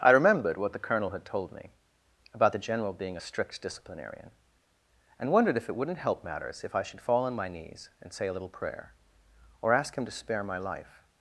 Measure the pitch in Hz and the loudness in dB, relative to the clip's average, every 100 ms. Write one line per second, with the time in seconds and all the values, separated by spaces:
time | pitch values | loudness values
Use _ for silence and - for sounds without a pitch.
0 | 127 131 180 196 95 80 101 - - 113 | 10 10 8 6 2 0 -2 -4 -2 0
1 | 98 95 - 101 92 - - _ _ _ | 0 -6 -6 -6 -6 -12 -18 _ _ _
2 | _ _ - 113 107 104 107 113 104 92 | _ _ -20 4 4 4 -2 -2 -2 -4
3 | 95 90 - - 101 - 95 - - 82 | -8 -8 -6 -4 -4 -4 -10 -10 -14 -12
4 | 57 - - _ _ _ _ _ _ _ | -12 -14 -18 _ _ _ _ _ _ _
5 | _ _ 123 202 220 117 - 101 143 175 | _ _ 2 4 4 2 -2 -4 -4 -2
6 | 110 98 - 73 62 - - 98 - - | -2 -2 -4 -6 -8 -8 -2 -2 -2 -8
7 | - 120 127 120 95 87 80 - - _ | 2 2 2 -4 -6 -8 -12 -16 -20 _
8 | - - 101 92 92 - 85 - - - | -16 -4 -4 -4 -8 -6 -6 -6 -14 -20
9 | _ _ _ - - _ 110 123 147 - | _ _ _ -20 -20 _ 4 4 2 -6
10 | 113 - - 107 101 92 95 85 - - | -6 -8 -6 -4 -4 -4 -4 -8 -12 -20
11 | _ _ | _ _